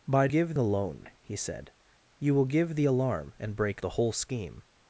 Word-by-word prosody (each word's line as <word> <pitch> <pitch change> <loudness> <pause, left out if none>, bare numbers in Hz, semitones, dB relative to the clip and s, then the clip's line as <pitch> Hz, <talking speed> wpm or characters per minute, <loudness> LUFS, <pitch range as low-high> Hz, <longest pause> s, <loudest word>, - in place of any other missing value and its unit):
"By 135 -1 +5
give 160 +4 +2
alone," 100 -6 -1
he - - -9
said, - - -6 0.5
"you 145 0 +2
will 140 -1 +5
give 160 +4 +2
the 150 -1 +3
alarm 125 - 0
and 105 0 -6
break 105 -2 -2
the 95 -3 -6
whole 115 -1 +3
scheme." 120 +1 -4
130 Hz, 185 wpm, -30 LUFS, 105-145 Hz, 0.5 s, By